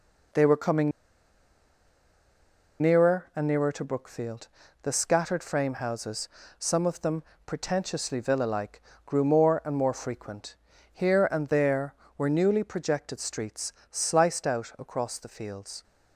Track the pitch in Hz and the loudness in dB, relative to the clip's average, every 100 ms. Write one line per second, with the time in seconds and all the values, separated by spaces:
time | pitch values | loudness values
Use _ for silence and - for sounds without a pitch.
0 | _ _ _ - 147 147 - 156 151 - | _ _ _ 4 6 4 2 2 0 -2
1 | _ _ _ _ _ _ _ _ _ _ | _ _ _ _ _ _ _ _ _ _
2 | _ _ _ _ _ _ _ _ 156 170 | _ _ _ _ _ _ _ _ 4 6
3 | 170 180 - - 151 147 147 143 139 131 | 6 4 -4 -4 0 0 0 -2 -6 -6
4 | - - 117 113 - _ - _ 139 139 | -8 -10 -8 -10 -16 _ -20 _ -4 -4
5 | - 170 165 175 - 151 139 127 123 117 | 2 2 2 -6 -2 -2 -2 -4 -6 -6
6 | 110 107 - - - _ - 170 175 - | -8 -8 -12 -16 -20 _ -2 0 0 -2
7 | 160 160 - _ - 156 - 185 185 160 | -4 -4 -8 _ -10 -10 -2 -4 -2 -8
8 | - 127 113 135 117 104 104 - _ - | -4 -4 0 0 0 -2 -6 -14 _ -20
9 | - 143 139 156 160 160 151 143 131 123 | -2 0 4 6 6 4 -2 0 0 -2
10 | 131 120 - 104 - - _ _ _ - | -8 -8 -12 -14 -16 -20 _ _ _ -4
11 | 185 190 196 160 143 147 143 135 139 _ | 2 4 2 0 0 2 2 0 -4 _
12 | - - 143 156 190 214 208 180 160 147 | -20 -4 0 4 4 2 -2 -6 -2 -2
13 | - 127 - - 110 - - _ _ - | -4 -10 -8 -6 -8 -8 -12 _ _ -6
14 | - 160 170 - 147 120 110 - 123 135 | 0 4 4 2 -2 -4 -6 -16 -8 -6
15 | 120 - 113 - 104 98 98 - _ _ | -6 -8 -16 -12 -10 -10 -14 -18 _ _
16 | _ | _